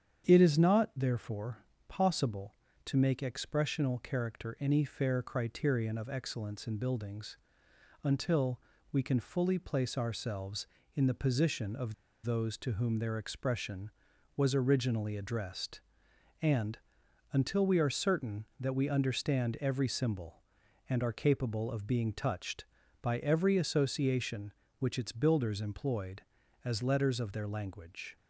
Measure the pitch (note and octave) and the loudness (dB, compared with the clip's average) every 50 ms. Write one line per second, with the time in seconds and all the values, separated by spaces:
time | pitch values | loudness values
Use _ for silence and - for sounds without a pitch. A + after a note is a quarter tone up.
0 | _ _ _ _ _ - F3+ F3+ F3+ E3+ C#3+ D#3 E3+ F3 G3+ A3 A3+ - _ C3 | _ _ _ _ _ 8 10 10 10 8 8 6 6 6 6 4 4 0 _ -2
1 | C3 B2+ B2 A2+ - - A2 G#2 G#2 B2 G#2+ - _ _ _ _ _ - - - | 0 0 0 -2 -4 -6 -6 -6 -6 -8 -10 -12 _ _ _ _ _ -14 -2 2
2 | F#3+ F#3+ E3+ - D3 A#2+ G2+ G2 G2 G#2 _ _ _ _ _ _ _ - - C3+ | 2 2 4 2 -2 -2 -2 -6 -10 -12 _ _ _ _ _ _ _ 0 2 4
3 | C3+ C3+ C3 - C#3 B2+ - - - - - D3+ D3+ - - - D3 C3 B2+ B2 | 4 4 2 0 -4 -8 -6 -8 -10 -2 0 0 0 0 0 0 0 0 0 -4
4 | - - C#3 B2+ A#2+ A2+ - _ - A2+ A#2 _ C#3+ C#3 D3 D3+ D3 - - - | -4 -4 -2 -2 -2 -4 -6 _ -10 -10 -6 _ 0 2 2 2 2 0 -2 -2
5 | C#3 C3 B2+ B2 B2 - - C3 A#2 A2 _ - - D3 C3 A#2+ A2+ A2 A2 A2+ | 0 0 0 0 -2 -2 -4 -4 -4 -2 _ -2 0 2 2 2 0 -2 -2 -4
6 | A2 B2+ C3 C3 - - - A#2+ G#2 G#2 G#2 - - A#2+ A2 G#2 B2 B2+ B2+ A2+ | -6 -6 -6 -8 -8 -6 -8 -6 -6 -6 -6 -8 -6 -6 -4 -2 -2 -2 -2 -2
7 | G#2 G2+ G2+ G#2+ G#2+ - - _ _ _ _ _ _ _ _ _ - - - _ | -4 -8 -8 -10 -12 -14 -16 _ _ _ _ _ _ _ _ _ -20 -20 -20 _
8 | - C#3+ C#3 C3+ - - E3+ D3 C3 B2+ B2 - _ _ _ _ _ _ - C#3 | 2 2 2 2 2 2 2 2 2 0 -2 -6 _ _ _ _ _ _ -2 -2
9 | C3 - C3+ B2 - - - F3+ F3+ F3+ F#3 F3+ - - - C3+ B2+ A#2+ - C3 | 2 2 2 0 0 0 -2 0 2 2 0 -2 -2 -2 -2 0 0 0 -2 -2
10 | A#2 A#2 A2 - - A#2 G#2 G2 F#2+ F#2+ G2+ - - _ _ _ _ _ _ D3 | -2 -2 -4 -4 -4 -4 -4 -4 -6 -6 -8 -10 -10 _ _ _ _ _ _ 2
11 | C3+ C3 B2 - - C3+ B2 B2 D#3+ D#3+ - - A#2 G2 G#2+ C#3+ B2+ A2 G#2+ _ | 2 2 2 2 0 0 2 2 2 0 0 -2 -4 -4 -4 -4 -6 -6 -8 _
12 | _ _ _ _ - A#2+ A#2 A2+ A2+ A2+ G#2+ - - C3 A2 F#2 A#2+ A#2 A2+ A2 | _ _ _ _ -4 -2 0 0 0 -2 -4 -4 -4 -4 -2 0 0 0 0 0
13 | A2+ A2+ A2+ A2 G#2+ - - - - C3+ A#2+ G#2+ - - G2+ F#2 G2+ A2 _ _ | -2 -2 -4 -6 -8 -10 -14 -4 -2 -2 -2 -2 -4 -8 -8 -10 -10 -12 _ _
14 | _ _ _ _ _ _ _ - C#3 C3+ C3+ C#3 B2 C3 C#3+ C3 A#2+ B2+ A#2 A2+ | _ _ _ _ _ _ _ 0 0 2 2 2 4 4 2 2 2 0 0 0
15 | G#2 G#2+ G#2 G2+ G2 - A#2 A2+ G2+ F2+ F#2 - - - - - _ _ _ _ | -2 -4 -4 -6 -6 -4 -4 -4 -4 -6 -8 -10 -10 -10 -12 -20 _ _ _ _
16 | _ _ _ _ _ _ _ _ - D#3 D3 A#2+ G#2+ G#2+ A2 - _ _ _ _ | _ _ _ _ _ _ _ _ 0 2 2 2 0 -2 -6 -8 _ _ _ _
17 | _ _ _ _ _ _ - C3+ C3 - - G3+ G3 F#3+ F#3+ E3+ D#3 C#3 - - | _ _ _ _ _ _ 0 0 2 2 2 2 2 4 4 4 4 2 0 0
18 | - G3 F#3 D#3+ C3 A2 G2+ G#2 A2 _ _ _ B2 C3+ C3 C3+ C3+ C#3 C#3+ C#3 | 0 0 0 0 0 -4 -6 -6 -8 _ _ _ -4 -2 0 0 0 2 2 2
19 | C3+ C3 A#2+ - - - C#3 C3 B2 A#2 A#2 - C#3+ C#3 C3 C3+ C#3 A#2+ - - | 2 2 0 -2 -2 0 0 0 0 -2 -2 -2 -2 -2 0 0 0 -2 0 -2
20 | C3 A#2 G#2 F#2 E2+ E2 - _ _ _ _ _ _ _ _ _ _ - C3 A#2+ | -2 -2 -2 -2 -6 -12 -14 _ _ _ _ _ _ _ _ _ _ -2 -2 0
21 | B2 A#2+ A2 - - D3 C#3 - C3+ A#2 G#2 A2 A2 A#2+ A2+ G#2+ G2+ G#2+ B2+ A#2+ | 0 -2 -4 0 2 2 2 4 0 -4 -2 -2 -4 -4 -4 -6 -2 0 0 0
22 | A2+ A2 G#2 - - C3 F#2+ F2 - - - - - _ _ _ _ _ _ _ | 2 0 -2 -2 -4 -4 -4 -4 -8 -10 -12 -12 -14 _ _ _ _ _ _ _
23 | - B2 A#2+ A#2+ - C#3+ D#3 D#3+ F3+ G3 G3 F#3+ D3+ - - D3+ C#3 C3 - - | -4 -4 -4 -2 2 2 2 4 4 4 4 2 2 2 2 2 2 2 0 0
24 | C#3 C3 C3 B2+ A#2+ - A#2 G#2 G2+ G2+ _ _ _ _ _ _ C3 B2 - B2+ | 0 0 0 0 -2 -4 -6 -8 -10 -12 _ _ _ _ _ _ -2 -2 -2 -2
25 | A#2 - - A2+ C#3 D#3 D#3+ D3+ B2 A2 G#2 G2 G#2+ G#2 G2+ - - C#3 B2 G#2 | -6 -6 -4 0 2 4 4 4 2 0 -2 -2 -4 -6 -6 -4 -4 -2 -2 -2
26 | F#2+ F#2 F#2+ F#2+ _ _ _ _ _ _ _ _ _ B2 A#2+ G2+ A#2+ B2+ C3+ C#3 | -4 -6 -10 -14 _ _ _ _ _ _ _ _ _ -4 -4 -2 0 0 2 2
27 | C#3 C3+ B2 A#2 A#2+ G2+ G2 G#2+ G#2 G#2 G#2 G#2+ G#2 F#2+ F2 - E2+ E2+ - - | 2 2 0 0 -4 -4 -4 -6 -6 -4 -4 -4 -6 -6 -8 -12 -18 -16 -14 -14
28 | - - - _ _ | -14 -14 -14 _ _